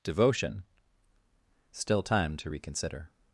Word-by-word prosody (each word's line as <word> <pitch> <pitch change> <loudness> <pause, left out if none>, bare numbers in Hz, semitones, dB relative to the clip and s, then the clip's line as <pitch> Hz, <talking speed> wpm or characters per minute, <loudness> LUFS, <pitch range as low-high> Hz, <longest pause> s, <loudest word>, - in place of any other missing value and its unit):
Devotion 110 -4 +3 1.1
still 105 -2 +1
time 95 -6 +2
to 80 - -8
reconsider." 75 +2 -6
95 Hz, 90 wpm, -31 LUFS, 80-110 Hz, 1.1 s, Devotion